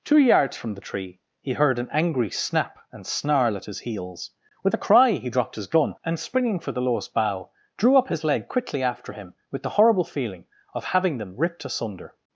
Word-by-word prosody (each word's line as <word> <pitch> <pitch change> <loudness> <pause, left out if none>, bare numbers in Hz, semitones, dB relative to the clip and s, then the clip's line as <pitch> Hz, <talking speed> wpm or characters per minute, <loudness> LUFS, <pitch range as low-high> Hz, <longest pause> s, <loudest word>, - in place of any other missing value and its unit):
Two 300 - +4
yards 245 - +5
from 110 -2 -5
the 100 - -12
tree 95 -2 -7 0.2
he 130 - -3
heard 130 -3 +2
an 120 - -4
angry 150 - +1
snap - - -1
and - - -13
snarl 135 -7 +1
at 100 - -8
his 105 - -7
heels. 90 -6 -7 0.3
With 195 - +2
a - - +2
cry, 240 +3 +6
he 130 -8 -4
dropped 125 -1 -1
his 105 -3 -6
gun, 160 +6 +2
and 165 0 -1
springing 245 -7 0
for - - -5
the 125 - -3
lowest 125 -2 -1
bough, 100 -5 -1 0.3
drew 255 +6 +6
up 265 0 +3
his 160 - -3
leg 150 -2 0
quickly 230 - -2
after 125 -1 -3
him 95 -4 -12 0.2
with 135 - -6
the - - -2
horrible 215 -3 +5
feeling 115 - -6 0.3
of - - -5
having 185 -6 +1
them 100 -5 -8
ripped 170 +3 -2
asunder. 105 -5 -5
130 Hz, 215 wpm, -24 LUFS, 110-180 Hz, 0.3 s, cry